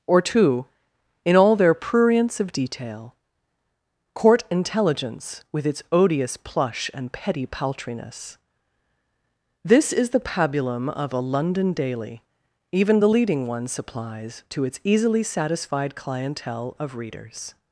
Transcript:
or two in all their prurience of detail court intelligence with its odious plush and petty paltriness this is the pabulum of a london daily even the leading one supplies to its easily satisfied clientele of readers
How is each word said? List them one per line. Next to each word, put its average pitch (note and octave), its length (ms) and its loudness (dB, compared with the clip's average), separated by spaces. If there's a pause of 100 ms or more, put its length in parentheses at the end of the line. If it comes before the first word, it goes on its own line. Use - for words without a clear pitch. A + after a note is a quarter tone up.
or F3+ 140 6
two D3 440 2 (600)
in F3 100 4
all G3+ 200 8
their F3+ 200 6
prurience A#3 640 2
of F#3+ 120 -2
detail A#2 640 -8 (960)
court A#3 360 6
intelligence F3 1000 -2
with D3+ 140 -4
its D3 260 -2
odious E3 460 2
plush - 560 -4
and B2+ 180 -8
petty C#3+ 340 -4
paltriness - 920 -8 (1300)
this A#3 300 4
is A#3+ 160 0
the B3+ 100 2
pabulum C3+ 720 -2
of C#3+ 240 -6
a B2+ 60 -2
london E3+ 520 0
daily A#2+ 520 -6 (480)
even G3+ 300 4
the G#3 100 6
leading G3+ 400 2
one A#2+ 180 -6
supplies A2+ 840 -10
to C#3 140 -4
its B2+ 200 -6
easily A3 400 2
satisfied D3+ 720 -4
clientele B2+ 800 -8
of C#3 160 -8
readers A2+ 640 -14 (160)